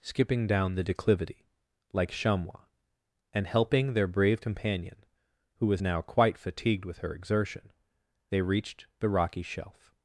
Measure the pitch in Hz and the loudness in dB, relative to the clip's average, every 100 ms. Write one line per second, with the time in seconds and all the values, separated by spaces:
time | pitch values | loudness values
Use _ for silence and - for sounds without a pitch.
0 | - - 123 123 107 98 95 92 90 92 | -6 -2 0 0 2 2 2 0 -2 0
1 | - 95 85 - _ _ _ _ _ 95 | 2 2 0 -10 _ _ _ _ _ -2
2 | 90 - 113 98 82 - _ _ _ _ | -2 0 0 0 -2 -12 _ _ _ _
3 | _ _ _ 107 95 113 117 135 135 110 | _ _ _ -4 0 2 2 2 2 0
4 | 95 95 98 110 113 101 107 95 85 - | 0 4 4 2 -2 -4 -4 -4 -6 -16
5 | _ _ _ _ _ _ 107 95 95 85 | _ _ _ _ _ _ 0 2 2 0
6 | - - 113 - 95 - 120 101 95 85 | 0 2 2 2 -10 -4 -2 -2 -4 -8
7 | 87 76 90 107 104 - - _ _ _ | -8 -8 0 0 0 -6 -18 _ _ _
8 | _ _ _ 98 92 98 - - - _ | _ _ _ -2 2 0 -2 -18 -20 _
9 | 107 98 87 92 85 - - _ _ _ | 0 2 0 -4 -10 -10 -12 _ _ _